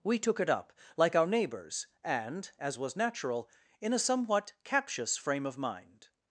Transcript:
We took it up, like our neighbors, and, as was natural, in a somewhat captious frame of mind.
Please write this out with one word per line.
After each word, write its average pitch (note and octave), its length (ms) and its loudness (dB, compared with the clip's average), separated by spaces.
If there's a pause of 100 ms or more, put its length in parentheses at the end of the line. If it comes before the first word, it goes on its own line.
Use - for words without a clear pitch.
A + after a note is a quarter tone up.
We A3+ 140 2
took A3 220 2
it E3+ 100 4
up, A2 240 2 (240)
like E3 180 6
our E3 120 8
neighbors, A#2 580 -2 (180)
and, C#3 540 -2
as C3+ 220 -6
was C3 160 -4
natural, D3 520 -2 (320)
in A3 140 -2
a A#3+ 60 0
somewhat A3 540 0 (100)
captious C4+ 520 -2
frame C#3 300 -2
of C3+ 140 -6
mind. G2 480 -8 (220)